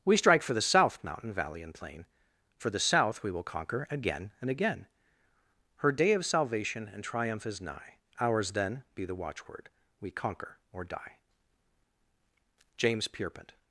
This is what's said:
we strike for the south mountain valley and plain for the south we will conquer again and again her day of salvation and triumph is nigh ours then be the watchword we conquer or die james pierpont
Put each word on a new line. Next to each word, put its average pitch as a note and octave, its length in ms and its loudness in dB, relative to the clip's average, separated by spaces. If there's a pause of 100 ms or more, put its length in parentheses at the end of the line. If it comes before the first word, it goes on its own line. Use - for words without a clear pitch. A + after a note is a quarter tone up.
we G3+ 140 8
strike E3+ 240 8
for - 140 -2
the A2 60 2
south - 420 4
mountain G#2+ 300 -8
valley D#2+ 280 -4
and E2 120 -12
plain D#2 320 -14 (520)
for - 120 -4
the G2 100 -2
south A#2+ 440 2
we G#2 80 -2
will E2+ 120 -4
conquer G2 460 -6
again G2+ 420 -4 (100)
and B2+ 80 -4
again C#3 380 -2 (880)
her C#3+ 140 4
day D#3 220 4
of F#3+ 120 0
salvation A2+ 680 0
and G2+ 120 -10
triumph A2+ 420 -2
is G2+ 160 -6
nigh - 360 -10 (220)
ours A2 320 2
then G2+ 320 -2 (100)
be F#2+ 120 -6
the F2+ 100 -6
watchword - 540 -10 (300)
we F#2+ 120 -8
conquer - 460 -6 (140)
or F#2 120 -8
die - 360 -10 (1600)
james A2+ 300 2
pierpont - 460 -8 (160)